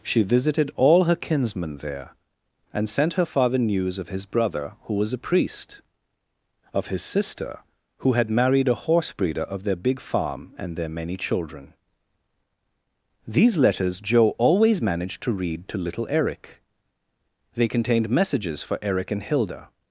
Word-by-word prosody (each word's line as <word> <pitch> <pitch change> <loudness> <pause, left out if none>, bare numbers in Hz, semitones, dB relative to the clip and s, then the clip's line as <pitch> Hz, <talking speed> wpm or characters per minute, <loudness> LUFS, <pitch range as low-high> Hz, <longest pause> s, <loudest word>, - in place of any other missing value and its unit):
She 115 - +2
visited 140 +7 +2
all 165 +7 +6
her 175 +1 +4
kinsmen 110 - -2
there, 70 -2 -9 0.6
and 105 0 -1
sent 145 +9 +2
her 180 - +2
father 130 -5 +1
news 95 -6 -1
of 90 - -8
his 95 +2 -6
brother, 100 -9 -2
who 105 - -4
was 105 +4 0
a - - -1
priest; 175 +9 -1 0.9
of - - -2
his - - -1
sister, - - 0 0.4
who 130 - +2
had 120 -2 +1
married 130 +4 +3
a 125 +5 -1
horse 165 0 +3
breeder 90 -6 -2
of 100 -1 -7
their 100 -2 0
big 130 +9 -1
farm - - -4
and 90 -4 -7
their 80 -1 -4
many 85 +3 -6
children. 75 -6 -5 1.5
These 185 - +4
letters 95 -8 +2
Joe 110 +2 +5
always 195 - +4
managed 90 - -2
to 120 - 0
read 90 -2 -5
to 105 - -5
little 85 -1 -4
Eric. - - -2 0.9
They 120 -1 +2
contained 115 -2 +1
messages 125 - +1
for - - -4
Eric 95 -2 -2
and 105 -1 -3
Hilda. 115 -6 -2
110 Hz, 155 wpm, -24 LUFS, 95-130 Hz, 1.5 s, all